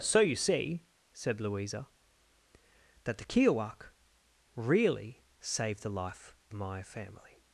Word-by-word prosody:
"So 215 - +7
you 195 - +6
see," 170 0 +1 0.3
said 120 -4 -2
Louisa, 100 +4 -4 1.2
"that - - -3
the - - -11
kiawākq' 235 - +3 0.7
really 125 - +2 0.2
saved 105 -2 -2
the 110 - -4
life 90 - -7 0.2
my 95 -2 -7
family." - - -14
110 Hz, 110 wpm, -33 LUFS, 100-165 Hz, 1.2 s, So